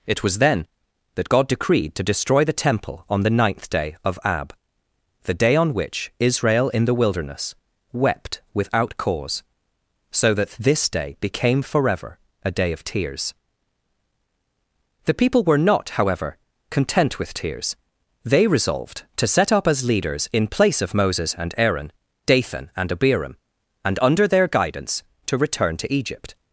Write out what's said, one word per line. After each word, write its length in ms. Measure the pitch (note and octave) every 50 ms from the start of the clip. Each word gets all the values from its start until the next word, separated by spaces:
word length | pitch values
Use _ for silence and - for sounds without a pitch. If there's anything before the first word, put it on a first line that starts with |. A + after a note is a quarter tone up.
| _
It 160 | - G#2+ - -
was 160 | G2+ F2+ G#2+
then 260 | B2+ D3+ C#3 F2+ D2+ _ _ _ _ _ _ _ _ _ _
that 160 | - F2+ -
God 200 | B2 B2+ C#3 -
decreed 460 | B2+ - - - F3+ C#3 D#2 D2+ -
to 140 | - F#2+ G#2
destroy 360 | G2+ - - - C3 C#3 D#3
the 160 | D3+ D#3 -
Temple 440 | - D3+ B2 G#2 - - C2 - - _
on 140 | G2+ G2+
the 120 | G2 A2 A2+
ninth 340 | A#2 A#2 G2+ F#2+ - - -
day 280 | - E2 D2+ D#2 D#2+ - -
of 140 | F#2+ F2+ -
Ab, 300 | - G#2 F2+ D2+ C#2 - - _ _ _ _ _ _ _ _ _ _ _ _ _
the 120 | _ - F#2
day 220 | E2+ A2+ A#2 C3+
on 180 | D#3 E3+ D#3+ B2
which 360 | G2 D2+ - - - - - _ _
Israel 500 | A#2+ B2 B2 - - A2+ A2 A#2 C3 C#3
in 140 | - A2 A#2
the 100 | A#2+ B2
wilderness 600 | A#2+ A#2 G#2 F2+ F2+ D2+ C#2 C#2+ - - - - _ _ _ _ _ _ _
wept 480 | - A#2+ C3 B2 E2+ - _ - - - _ _
without 440 | _ G#2 G2 - - A2+ A#2+ - -
cause, 460 | - - G#2+ F2 D2+ C2+ C#2+ - - _ _ _ _ _ _ _ _ _ _ _ _ _ _
so 240 | - - - A2+ G#2
that 200 | G2+ G2+ - - -
this 300 | G2+ C3 D3+ D3 - -
day 280 | - F2 D2 C#2+ C#2+ _
became 420 | - G2 - - - A#2+ B2+ C#3
forever 560 | C3+ - - D3+ C3+ A#2+ F#2+ - - A1+ - _ _ _ _ _
a 80 | _ G2
day 220 | E2+ - F#2 F2
of 120 | D#2+ - -
tears. 500 | - - G#2+ E2+ C#2+ C2+ - - - - _ _ _ _ _ _ _ _ _ _ _ _ _ _ _ _ _ _ _ _ _ _ _ _ _ _ _ _ _ _ _ _ _ _
The 100 | - D3+
people 280 | - B3 B3+ - B3
were 160 | G3 E3+ D3+ C#3+
not, 320 | D#3+ G3 G#3 - - -
however, 460 | - - G#2 G2 F2+ - D#2+ C#2+ - _ _ _ _ _ _ _
content 480 | - C#3+ C#3 - - F#3+ D#3+ B2 - -
with 140 | E2+ -
tears, 440 | - - - D#2+ C2+ A#1+ - - - _ _ _ _ _ _ _ _ _ _
they 220 | A2+ B2+ D#3+ G#3+
resolved 560 | A3+ E3+ A2+ - - D2 C2 A#1+ - - - - _ _
to 100 | - -
set 240 | G#2+ - E3+ G3 -
up 160 | A3 G3+ -
as 200 | E3+ D3+ C3 C3
leaders 420 | A#2+ A#2 G2 D#2+ D#2+ C#2+ D2+ - -
in 160 | - A2+ A2 G#2+
place 340 | - - G3+ G#3 D#3 -
of 100 | G#2 -
Moses 420 | - G#2 G2 F#2+ F2+ - E2 D#2 - F2
and 160 | E2+ E2+ -
Aaron, 340 | - A2+ A2+ F2 C#2+ D2 D#2 _ _ _ _ _ _ _
Dathan 420 | - C3+ C3 A#2+ - - C2 C2 - _
and 160 | - F#2 F2
Abiram, 440 | F2+ E2+ - C3+ B2+ F2+ C#2+ C2 B1+ _ _ _ _ _ _ _ _ _
and 160 | - F#2+ F#2+ -
under 240 | B2+ B2+ D#3 F#3+ G#3
their 200 | F#3+ F#3+ F#3 F#3
guidance 560 | E3+ - A2+ F#2 D#2 C#2 C#2+ C2+ - - - _ _ _ _ _
to 120 | - C#3 B2
return 380 | D3 D#3 - - G2+ E2+ E2 E2
to 140 | - -
Egypt. 420 | C3+ C#3 A2+ - - - - - - _ _ _